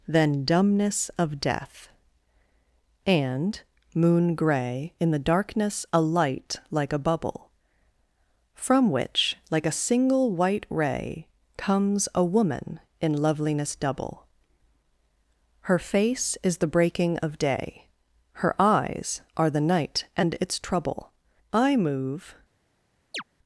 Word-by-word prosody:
Then 150 -4 +2
dumbness 200 +5 +3
of 150 -4 -1
death; - - -5 1.2
and, 160 - +1 0.3
moon 170 0 +4
gray, 145 -1 -1
In 165 -1 +3
the 150 - 0
darkness 200 +7 0
a 165 - +6
light 160 -4 0 0.2
like 150 -1 -2
a 150 - 0
bubble, 165 +3 -3 1.1
From 260 -4 +3
which, - - +1 0.2
like 160 0 0
a 160 - -1
single 255 +7 +2
white 185 +3 0
ray, 160 +2 -3 0.3
Comes 200 0 +1
a 180 - +4
woman 180 -3 0 0.2
in 150 -3 0
loveliness 150 -1 0
double; 135 -3 -6 1.4
Her 180 -2 +2
face 220 +8 0
is 185 -3 0
the 175 - +1
breaking 170 +1 +2
of 160 -1 -5
day, 135 -5 -3 0.5
Her - - -1
eyes - - +2
are 160 -1 +2
the 150 0 0
night 160 -2 +1
and 170 -2 0
its 180 - -3
trouble. - - -4 0.4
I 260 +6 +4
move 140 - -3
165 Hz, 115 wpm, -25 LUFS, 150-195 Hz, 1.4 s, a